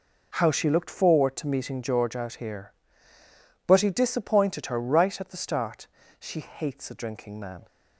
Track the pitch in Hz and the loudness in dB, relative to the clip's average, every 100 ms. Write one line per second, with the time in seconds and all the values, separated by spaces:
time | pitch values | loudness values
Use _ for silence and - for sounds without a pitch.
0 | _ _ _ - 165 - 156 160 - - | _ _ _ 2 2 2 2 0 -2 2
1 | 185 160 135 - 147 135 123 131 123 123 | 4 6 4 0 -2 -2 -4 -6 0 0
2 | 120 123 120 - 113 104 98 _ _ _ | 0 -2 -8 -8 -8 -8 -12 _ _ _
3 | _ - - _ _ _ - 190 202 190 | _ -20 -20 _ _ _ 4 6 6 2
4 | 247 247 - 214 202 156 - 120 120 151 | 0 0 2 2 2 -2 -4 -4 2 4
5 | 196 - 190 - - 147 110 110 - _ | 2 -2 -12 -10 -4 -4 -4 -8 -20 _
6 | _ _ - 160 - - 147 - - 110 | _ _ -12 -10 -12 -6 -6 -6 -16 -8
7 | - 87 - 104 98 92 - _ _ | -8 -8 -12 -10 -10 -12 -16 _ _